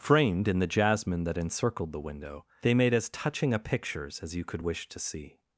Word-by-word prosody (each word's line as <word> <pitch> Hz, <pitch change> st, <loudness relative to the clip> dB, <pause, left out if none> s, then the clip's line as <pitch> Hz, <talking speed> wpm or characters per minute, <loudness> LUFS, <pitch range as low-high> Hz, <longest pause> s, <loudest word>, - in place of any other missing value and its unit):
Framed 115 Hz, -, +5 dB
in 95 Hz, -3 st, +3 dB
the 90 Hz, -, +3 dB
jasmine 105 Hz, -2 st, +2 dB
that 85 Hz, +1 st, -3 dB
encircled 85 Hz, 0 st, -2 dB
the 75 Hz, -, -7 dB
window, 75 Hz, -1 st, -11 dB, 0.2 s
they 120 Hz, -, +5 dB
made 125 Hz, 0 st, +6 dB
as 115 Hz, -2 st, +3 dB
touching 150 Hz, -3 st, -1 dB
a 110 Hz, -, +1 dB
pictures 70 Hz, -8 st, -5 dB
as 80 Hz, +1 st, -8 dB
you 85 Hz, -, -4 dB
could 85 Hz, -, -8 dB
wish 85 Hz, 0 st, -4 dB
to -, -, -13 dB
see. 75 Hz, -4 st, -7 dB
90 Hz, 215 wpm, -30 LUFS, 80-115 Hz, 0.2 s, made